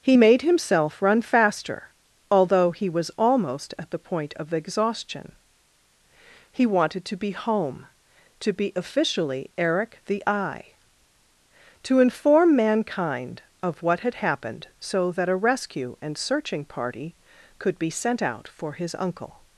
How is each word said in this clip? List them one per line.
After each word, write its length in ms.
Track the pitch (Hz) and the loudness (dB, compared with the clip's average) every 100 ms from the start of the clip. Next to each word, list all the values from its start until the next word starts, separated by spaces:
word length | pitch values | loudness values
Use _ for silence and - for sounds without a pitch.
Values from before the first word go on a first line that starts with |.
He 140 | - | 6
made 280 | 262 220 254 | 8 8 6
himself 580 | 285 349 - 175 156 - | 4 2 2 2 2 0
run 200 | 196 226 | 2 2
faster, 680 | - 240 214 - - - - _ _ _ _ | 2 4 4 0 -12 -12 -14 _ _ _ _
although 400 | 196 180 190 175 | 4 4 4 2
he 160 | 170 196 | 0 -4
was 240 | 165 160 - | -2 -4 0
almost 560 | 226 269 160 135 - - | 2 2 0 -6 -10 -14
at 140 | 170 | -10
the 80 | 165 | -10
point 340 | - 170 147 | -6 -6 -6
of 180 | - 156 | -10 -6
exhaustion. 800 | 165 156 214 220 220 - - - _ _ _ _ _ _ _ _ _ - - _ | -6 -4 -2 -2 -4 -12 -14 -16 _ _ _ _ _ _ _ _ _ -20 -20 _
He 160 | - | 0
wanted 380 | 240 190 156 190 | 2 2 0 -2
to 140 | - 190 | -8 -6
be 140 | 208 | -6
home, 560 | 185 - 214 151 139 - _ _ _ _ _ | -4 -2 -2 -2 -6 -18 _ _ _ _ _
to 140 | 220 | -4
be 180 | 196 202 180 | -2 -4 -4
officially 760 | 175 277 311 - 151 131 - - | -2 -2 0 -2 -4 -4 -8 -4
Eric 420 | 170 175 226 - | 0 0 -2 -10
the 180 | - 202 | -6 -4
Eye, 420 | - 202 180 - - _ _ _ _ _ _ _ _ _ - _ | -2 -2 -4 -8 -16 _ _ _ _ _ _ _ _ _ -20 _
to 160 | - 262 | 0 4
inform 560 | 247 - 294 302 349 | 4 2 4 6 6
Mankind 840 | 277 220 214 214 - 165 127 123 120 _ _ | 6 4 2 -2 -4 -4 -4 -8 -14 _ _
of 220 | 180 - | -6 -2
what 160 | 165 175 | -2 0
had 160 | 247 | -2
happened 540 | - 180 143 113 117 - _ | -2 -2 -2 -6 -12 -18 _
so 320 | - 196 180 | -4 -2 -2
that 160 | 170 180 | -2 -2
a 80 | |
rescue 640 | 185 220 254 - 151 123 - | 0 0 -2 -6 -8 -8 -8
and 160 | 151 147 | -10 -8
searching 460 | - 285 - 160 | -4 -4 -2 -8
party 540 | 147 - 123 113 156 _ _ - - _ | -8 -6 -6 -6 -14 _ _ -20 -20 _
could 180 | 196 - | -4 -2
be 120 | 165 | -6
sent 320 | - 233 240 | -4 -4 -2
out 260 | 160 110 - | -4 -6 -14
for 260 | - 156 | -10 -10
his 220 | 147 175 | -8 -8
uncle. 460 | - 185 - - - _ | -4 -6 -6 -14 -16 _